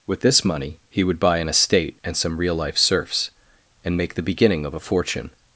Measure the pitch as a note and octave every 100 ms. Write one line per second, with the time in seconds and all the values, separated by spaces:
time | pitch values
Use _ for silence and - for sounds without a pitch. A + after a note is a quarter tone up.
0 | - F#2+ B2 - G2 D2+ C#2 - _ -
1 | F#2 E2+ F#2 E2+ D#2+ - - G2 D#2 -
2 | F2 D#2 F2 E2 F2 E2 D2 - - F2+
3 | - - - _ _ _ _ _ F2 F2
4 | F2 - E2+ F2+ A2+ E2 D2 D#2 - F#2
5 | E2+ - - _ _